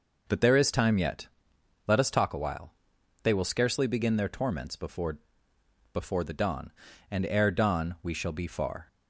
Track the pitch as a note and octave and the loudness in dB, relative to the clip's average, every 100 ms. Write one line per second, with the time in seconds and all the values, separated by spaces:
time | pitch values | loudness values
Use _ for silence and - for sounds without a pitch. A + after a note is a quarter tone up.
0 | _ _ _ F#2+ A#2+ C3+ C3+ - A2+ G#2 | _ _ _ 2 6 6 4 2 4 4
1 | D#2 - - _ _ _ _ _ - A2 | 2 -2 -18 _ _ _ _ _ 2 2
2 | C3+ - G2+ D2 D2 - E2 _ _ _ | 4 2 0 -2 -4 -6 -14 _ _ _
3 | _ _ A2+ G2+ F2+ - A#2+ - C3 A#2 | _ _ 0 2 0 0 0 0 -2 0
4 | A2+ A2 G2 - C3 D2+ B1+ - - - | 0 0 -2 -4 -4 -4 -8 -10 -10 -4
5 | E2+ D2+ _ _ _ _ _ _ _ - | -4 -6 _ _ _ _ _ _ _ -10
6 | - F#2 E2 D#2 G2+ C#2 D2 _ - - | -4 -4 -2 -4 -4 -4 -10 _ -20 -20
7 | _ F#2+ F#2 G#2 G#2 F2+ A2 F2 E2 F2 | _ -4 -2 2 2 2 2 2 -2 -6
8 | F2 D#2+ F2 D#2 F2 - C#2+ - - _ | -8 -4 -4 -4 -6 -4 -6 -6 -16 _